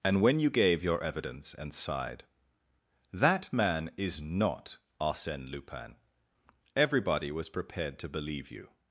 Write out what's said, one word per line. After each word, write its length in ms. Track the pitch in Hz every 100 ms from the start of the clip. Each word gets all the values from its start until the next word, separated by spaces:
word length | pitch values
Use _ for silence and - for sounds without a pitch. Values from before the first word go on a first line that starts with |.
And 180 | 98 95
when 180 | 110 156
you 100 | 151
gave 340 | 123 98 85
your 200 | 87 82
evidence 500 | 80 78 71 65 -
and 200 | - 76
sighed: 500 | - - 69 62 62 - _ _ _ _ _ _ _ _
"That 400 | 92 143 185 -
man 380 | 123 101 80 80 -
is 220 | 95 76
not 600 | 76 90 104 - - - _ _
Arsène 500 | 78 76 - 71 65
Lupin," 440 | 69 - 64 57 - _ _ _ _ _ _ _
everybody 560 | - 147 139 95 76 73
was 180 | 78 82
prepared 500 | 92 - - 76 69
to 100 | 78
believe 400 | 76 73 73 64
you. 220 | 52 - _ _